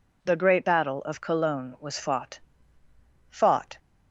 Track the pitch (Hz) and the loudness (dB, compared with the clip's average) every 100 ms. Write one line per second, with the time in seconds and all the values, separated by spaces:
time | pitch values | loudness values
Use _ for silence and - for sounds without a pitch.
0 | _ _ - 170 185 185 - 170 143 139 | _ _ -2 2 4 4 4 2 2 -4
1 | - 156 - 165 160 139 127 123 147 - | -8 -8 -4 0 0 -2 -8 -12 -12 -8
2 | - 131 127 - - _ _ _ _ - | -4 -4 -4 -20 -20 _ _ _ _ -20
3 | _ _ _ - 202 143 - - _ _ | _ _ _ 2 4 4 -2 -20 _ _
4 | _ | _